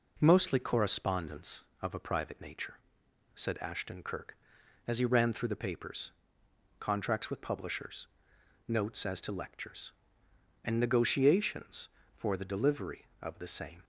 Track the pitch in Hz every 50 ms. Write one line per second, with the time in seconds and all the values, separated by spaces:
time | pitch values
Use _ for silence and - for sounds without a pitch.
0 | _ _ _ - 151 156 175 185 - - - 127 - - - 117 107 95 - -
1 | - - 92 90 85 76 76 73 85 - - - - _ _ _ - 92 - -
2 | _ - 95 80 78 - - _ 78 73 76 - - - - _ _ _ _ _
3 | _ _ _ _ _ _ _ - - 107 90 - - 85 82 - - - 95 92
4 | - - - 78 - - - _ _ _ - - _ - _ _ _ - 120 113
5 | 127 117 123 120 117 117 110 - - 107 104 - - 98 85 - - 90 - -
6 | - - _ _ _ _ _ _ _ _ _ _ _ _ _ _ - - 101 104
7 | 98 - 117 107 - - 139 - - - 107 - 95 90 - - - - - -
8 | - _ _ _ _ _ _ _ _ _ _ _ _ - 113 113 101 113 - -
9 | - 101 95 - - - 101 90 73 - - - - - - - - - _ _
10 | _ _ _ _ _ _ _ _ _ _ _ _ - 117 113 117 120 120 123 120
11 | 117 - - 139 131 139 165 208 202 - - - - - - - - - _ _
12 | _ _ _ _ - 107 98 90 95 90 98 98 120 147 147 - 98 82 - -
13 | - _ _ _ - 80 - - 87 - - - 80 76 82 87 -